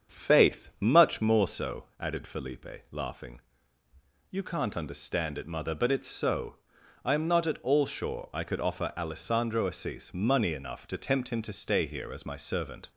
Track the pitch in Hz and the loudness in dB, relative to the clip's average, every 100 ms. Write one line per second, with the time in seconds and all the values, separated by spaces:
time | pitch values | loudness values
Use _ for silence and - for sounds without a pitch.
0 | _ - - 151 87 - - _ 104 156 | _ -14 4 8 8 4 -18 _ 6 8
1 | 165 - 110 110 92 - 67 - - _ | 6 4 4 4 4 0 -6 -6 -12 _
2 | 80 73 - 80 65 65 - 55 _ 73 | -4 -4 -6 -8 -8 -10 -12 -14 _ -6
3 | 65 - 65 60 _ _ _ _ _ - | -6 -8 -14 -14 _ _ _ _ _ -20
4 | _ _ _ 185 190 170 117 90 76 73 | _ _ _ -6 -4 -2 0 -2 -4 -4
5 | - 90 80 71 78 80 76 78 120 135 | -2 0 0 -4 -4 -4 -2 0 2 2
6 | - - 139 80 60 - _ _ - - | -2 -2 0 0 -4 -10 _ _ -20 -8
7 | 120 151 160 170 160 - 123 147 139 - | -2 0 2 2 2 -2 2 4 4 -2
8 | 80 60 50 80 85 98 85 - 85 - | -2 -4 -6 -6 -2 0 0 0 -4 -2
9 | 82 80 - 117 117 110 95 - 85 73 | -4 -4 0 0 2 0 0 0 -4 -6
10 | - 87 113 135 98 73 67 58 - - | -8 0 2 2 2 -2 -6 -10 -8 -8
11 | - 135 123 117 - - - 101 76 73 | -2 -2 0 -4 -2 -4 0 0 0 -4
12 | 57 69 - 71 - 92 71 60 - | -8 -8 -8 -6 -2 -2 -4 -8 -14